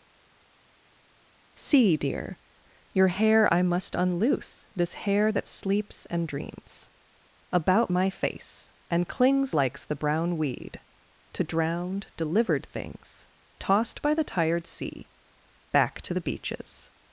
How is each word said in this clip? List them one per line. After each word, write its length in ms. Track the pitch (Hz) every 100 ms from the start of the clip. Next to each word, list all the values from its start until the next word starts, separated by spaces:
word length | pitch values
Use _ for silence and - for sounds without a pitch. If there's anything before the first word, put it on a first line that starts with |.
| _ _ _ _ _ _ _ _ _ _ _ _ _ _ _ -
See, 400 | - 269 220 151
dear, 420 | 139 - - - _ _ _ _ _
your 160 | 190 190
hair 440 | 180 214 220 214
I 100 | 175
must 340 | 180 175 - -
unloose 720 | 180 175 233 262 - - - 180
this 180 | 175
hair 380 | - 202 202 214
that 160 | 202 -
sleeps 580 | - 190 202 208 - -
and 220 | 170 165
dreams 640 | 139 - - - - - _ _ _ _ _ _
About 400 | 180 160 190 -
my 200 | 180 190
face, 600 | - - - - - - _ _
and 180 | 170 -
clings 460 | - 254 277 269
likes 320 | 156 131 -
the 100 | -
brown 420 | 143 147 156 175 165
weed 440 | 151 - - - _ _ _ _ _
To 120 | -
drowned, 640 | 165 160 160 170 180 196 - -
delivered 500 | 151 185 220 143 -
things, 600 | - - - - - - _ _ _
tossed 440 | - 202 233 -
by 120 | 294
the 100 | 302
tired 420 | 311 - 160 170 -
sea 420 | - 139 - - _ _ _ _ _ _
Back 280 | - 131 -
to 140 | -
the 60 | 170
beaches. 680 | - - - - - - - _ _